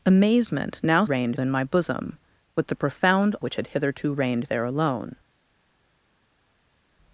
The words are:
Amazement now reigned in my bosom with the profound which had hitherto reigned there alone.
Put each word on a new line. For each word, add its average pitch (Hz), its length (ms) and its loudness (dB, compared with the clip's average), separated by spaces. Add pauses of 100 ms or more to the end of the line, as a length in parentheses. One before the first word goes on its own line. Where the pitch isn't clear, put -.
Amazement 202 760 2
now 160 240 4
reigned 123 360 -2
in 131 100 -2
my 135 140 0
bosom - 520 -4 (380)
with 160 140 -2
the 151 80 -4
profound 190 640 0
which - 160 -6
had - 140 -6
hitherto 147 440 -4
reigned 123 360 -2
there 117 160 -2
alone. 131 500 -4 (2000)